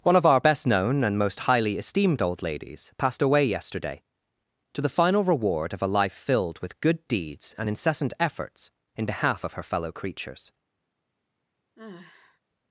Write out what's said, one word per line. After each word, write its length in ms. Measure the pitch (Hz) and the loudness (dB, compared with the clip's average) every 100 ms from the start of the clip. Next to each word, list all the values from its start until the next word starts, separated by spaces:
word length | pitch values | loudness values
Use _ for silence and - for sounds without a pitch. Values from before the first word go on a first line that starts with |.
One 120 | 175 | 6
of 100 | 180 | 6
our 140 | 160 135 | 6 6
best 280 | 151 147 127 | 4 2 4
known 380 | 101 98 139 | 4 4 2
and 140 | 117 101 | 2 2
most 220 | 101 - | 0 0
highly 380 | - 123 110 92 | 0 2 2 -2
esteemed 440 | - 202 196 143 | -2 0 2 2
old 200 | 90 87 | 0 -2
ladies 480 | 87 76 58 73 - - | -6 -6 -10 -16 -18 -4
passed 260 | 135 - | -4 0
away 220 | 139 147 | 2 4
yesterday 580 | 135 90 - 92 76 69 _ _ _ _ _ _ _ | 2 -2 -6 -8 -8 -10 _ _ _ _ _ _ _
to 80 | - | -4
the 160 | 139 - | -2 2
final 280 | 170 202 | 2 2
reward 500 | 185 151 104 80 82 | 2 2 2 0 -2
of 80 | 95 | -2
a 60 | 95 | 0
life 260 | 101 98 | 2 0
filled 440 | - - 123 87 80 | -2 0 0 0 -6
with 200 | - - | -12 -2
good 260 | 151 165 _ | 0 0 _
deeds 460 | 107 78 73 - - | -4 -4 -12 -14 -6
and 100 | 110 | -4
incessant 460 | 104 165 151 135 - | -2 -2 -2 -4 -2
efforts 540 | 165 - - - - _ _ | -4 -4 -10 -10 -14 _ _
in 120 | - 107 | -6 -4
behalf 380 | 98 143 107 | -2 -2 -2
of 120 | 85 | -6
her 80 | - | -10
fellow 280 | - 90 82 | -4 -4 -4
creatures. 640 | - 98 82 - 67 - _ _ _ _ _ _ _ _ _ _ _ _ - 220 175 170 - _ _ _ _ _ | -6 -8 -8 -12 -12 -14 _ _ _ _ _ _ _ _ _ _ _ _ -20 -18 -18 -20 -20 _ _ _ _ _